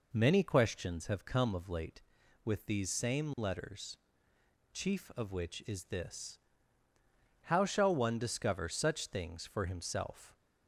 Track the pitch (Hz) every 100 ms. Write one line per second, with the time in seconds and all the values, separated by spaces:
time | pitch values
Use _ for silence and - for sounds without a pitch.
0 | _ 113 117 196 - 143 117 - 90 85
1 | - 98 - 127 120 90 92 82 80 -
2 | _ _ _ _ 113 101 - 104 95 -
3 | 120 139 151 131 104 90 - 98 - -
4 | _ _ _ _ _ _ _ - 190 196
5 | - - 104 92 87 - - 101 - 92
6 | 82 - - - _ _ _ _ _ _
7 | _ _ _ _ - 175 196 - 196 165
8 | 117 117 117 - 113 92 85 - 156 156
9 | - 98 82 87 - - 90 90 - 98
10 | - - - _ _ _